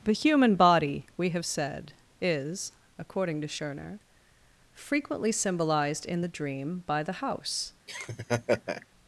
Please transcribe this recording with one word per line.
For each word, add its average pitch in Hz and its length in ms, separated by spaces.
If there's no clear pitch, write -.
The 214 100
human 262 420
body, 160 500
we 175 140
have 170 160
said, 147 460
is, 160 520
according 165 440
to 151 60
Scherner, 156 520
frequently 285 600
symbolized 156 720
in 175 160
the 175 80
dream 151 580
by 151 160
the 156 120
house. - 600